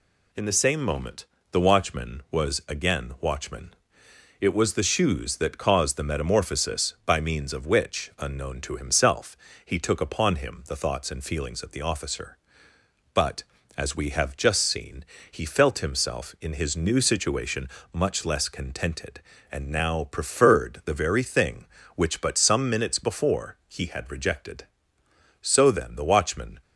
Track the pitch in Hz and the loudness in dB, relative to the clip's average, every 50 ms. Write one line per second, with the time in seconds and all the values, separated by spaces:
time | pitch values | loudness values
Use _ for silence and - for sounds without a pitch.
0 | _ _ _ _ _ _ _ - 104 104 101 - - 131 151 156 139 101 73 67 | _ _ _ _ _ _ _ -6 -4 0 2 4 4 4 2 2 0 0 0 -2
1 | 64 55 - - - _ _ _ _ _ - 90 87 92 98 98 - - - 67 | -4 -8 -10 -14 -20 _ _ _ _ _ 2 6 8 8 8 6 4 0 -8 -8
2 | 60 58 60 69 - _ - 80 76 71 71 - - - 73 73 - 87 90 69 | -8 -8 -10 -12 -10 _ 0 0 0 0 -2 -4 -4 -6 -6 -2 0 0 0 0
3 | 60 62 65 - - 78 71 71 - - - - - - - _ _ _ _ _ | -2 -8 -10 -2 -2 -2 -2 -2 -6 -12 -12 -14 -14 -16 -20 _ _ _ _ _
4 | _ - - - - _ _ _ 98 98 87 104 113 107 - 110 101 - - - | _ -20 -20 -20 -20 _ _ _ 0 2 4 4 2 2 2 0 0 2 2 4
5 | 180 139 90 64 60 - - - 82 71 - - - - 98 90 78 69 - - | 4 2 2 0 -2 -6 -4 -2 -2 -4 -4 0 2 4 4 4 4 2 0 -4
6 | 73 73 76 73 76 82 101 110 95 - 73 - - - - - - - - _ | -2 -2 -2 -2 0 4 4 2 2 2 -2 -2 -2 -2 -2 -2 -4 -4 -4 _
7 | _ - 85 78 78 82 80 76 71 69 76 65 69 76 104 110 - - - - | _ 0 0 2 2 -2 -2 -2 -4 -6 -8 -8 0 2 2 2 2 0 -8 -10
8 | - - _ - 71 71 67 67 67 67 65 62 60 - 69 - 65 62 - - | -10 -12 _ -8 -8 -6 -6 -6 -8 -8 -8 -10 -8 -10 -10 -10 -4 0 2 4
9 | 127 117 69 57 - - - _ - - - - _ - 101 85 - - 95 - | 6 4 4 2 -6 -16 -20 _ -20 -20 -20 -20 _ -4 -4 -4 0 0 0 0
10 | - - - - 110 104 90 71 67 62 - - - - - - - 78 67 67 | -2 -4 0 2 2 2 2 0 -4 -8 -10 -14 -10 -10 -8 -4 -2 -2 -2 -2
11 | - - - 65 65 - 87 78 69 60 62 - - - - 69 73 82 87 - | -6 -8 -8 -8 -6 -4 -4 -4 -4 -6 -8 -10 -12 -10 -10 -6 -4 -4 -4 -4
12 | - - - - - - - _ _ _ _ _ - _ _ _ _ _ _ _ | -6 -8 -8 -8 -8 -14 -16 _ _ _ _ _ -20 _ _ _ _ _ _ _
13 | _ _ _ 98 82 67 - - - _ _ _ _ _ - - 71 71 - 80 | _ _ _ 2 2 2 -2 -8 -14 _ _ _ _ _ -6 -4 -4 -2 -2 -2
14 | 73 71 69 78 73 69 69 - - 117 107 - - - - - - - - 67 | -4 -2 0 0 -2 -2 -2 0 2 2 2 2 0 0 -2 -4 -8 -12 -16 -16
15 | - _ - - - - - - 80 76 - - 143 139 - - - 73 67 - | -16 _ -20 -20 -20 -16 -8 -8 -8 -2 4 4 4 4 4 0 -6 -4 -2 -2
16 | - - 60 60 - - - _ - 80 73 71 85 71 - 82 80 98 120 131 | -2 -2 -4 -8 -10 -12 -14 _ -6 -6 -4 -2 -2 -2 -2 0 0 2 2 4
17 | 127 - 117 92 - - 69 65 60 62 - 65 65 - - - - _ - 82 | 4 4 2 2 0 -2 -2 -2 -4 -4 -6 -6 -6 -10 -14 -18 -20 _ -2 0
18 | 90 98 - - - 85 76 73 - - - - 69 64 64 - - 85 80 - | 0 0 0 -2 -2 -2 0 0 -2 -4 -4 -8 -10 -8 -6 -4 -4 -4 -4 -6
19 | - - _ - _ - - - _ _ - 69 69 69 76 78 82 82 82 80 | -12 -14 _ -20 _ -20 -20 -20 _ _ -10 -8 -6 -4 -2 -2 0 0 0 -2
20 | 71 - - - 71 - - - - 139 110 71 64 60 - - _ - - 73 | -4 -4 -6 -6 -6 -6 2 6 8 8 8 6 2 -4 -12 -10 _ -6 -2 0
21 | 78 80 101 123 127 - - 135 95 67 57 - - _ - - - - _ - | 0 0 0 0 -2 0 0 0 0 0 -4 -10 -18 _ -20 -20 -20 -14 _ -2
22 | 85 80 - - - 78 - - - - 104 127 135 127 113 110 117 95 - - | 0 0 0 -4 -4 -4 0 2 4 4 4 4 2 0 0 0 -2 -2 -4 -2
23 | - 117 - - 147 143 95 60 - - - _ _ _ - - 90 78 - - | -2 -2 -2 0 2 2 2 0 -2 -10 -18 _ _ _ -6 -6 -6 -6 -6 -10
24 | 60 - - 69 - 92 - - _ - 50 - - _ _ _ _ _ _ _ | -10 -8 -10 -2 -2 -2 -2 -2 _ -14 -14 -14 -18 _ _ _ _ _ _ _
25 | _ _ _ _ _ _ _ _ - - - 135 135 139 110 73 62 58 58 65 | _ _ _ _ _ _ _ _ -2 2 6 8 8 6 6 4 -6 -6 -8 -4
26 | 73 78 98 104 - - - 65 58 53 - - _ _ _ | 2 4 4 4 4 2 -6 -8 -10 -12 -14 -20 _ _ _